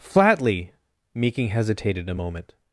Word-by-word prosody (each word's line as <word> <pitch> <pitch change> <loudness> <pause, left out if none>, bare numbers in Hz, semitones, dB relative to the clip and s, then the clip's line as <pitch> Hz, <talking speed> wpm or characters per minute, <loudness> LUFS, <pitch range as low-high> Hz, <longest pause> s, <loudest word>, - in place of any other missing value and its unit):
"Flatly!" 125 - +4 0.4
Meeking 120 0 -1
hesitated 105 -4 -2
a 90 - -4
moment. 85 -1 -8
110 Hz, 110 wpm, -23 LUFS, 90-120 Hz, 0.4 s, Flatly